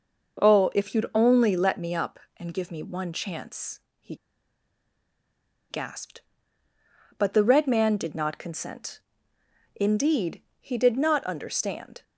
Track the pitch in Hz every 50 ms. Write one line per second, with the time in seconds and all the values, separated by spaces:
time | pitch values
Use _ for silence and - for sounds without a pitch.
0 | _ _ _ _ _ _ _ - - 214 214 202 190 175 - 202 202 - - 220
1 | 202 - - 220 226 240 254 247 240 214 190 175 185 190 - - 170 170 175 170
2 | 143 - _ - - _ _ _ 175 170 165 190 175 - 170 156 - - 165 180
3 | 185 175 160 - - 208 175 147 90 - - - - - - - _ _ _ _
4 | _ - 156 - _ _ _ _ _ _ _ _ _ _ _ _ _ _ _ _
5 | _ _ _ _ _ _ _ _ _ _ _ _ _ _ - 147 135 117 - -
6 | - _ - - _ _ _ _ _ _ _ _ _ _ _ _ _ _ _ _
7 | _ _ _ _ 208 196 - 220 208 214 254 294 302 277 240 220 220 220 214 202
8 | 214 156 - 165 151 151 156 _ - 165 160 - - 135 - - - - - -
9 | _ _ _ _ _ _ _ _ _ _ _ _ _ _ _ - 202 208 214 208
10 | 269 311 320 254 185 165 - - _ _ _ _ _ - 254 220 254 247 226 262
11 | 285 320 311 - - - 175 147 - - - - - 202 175 - - - - -
12 | _ _ _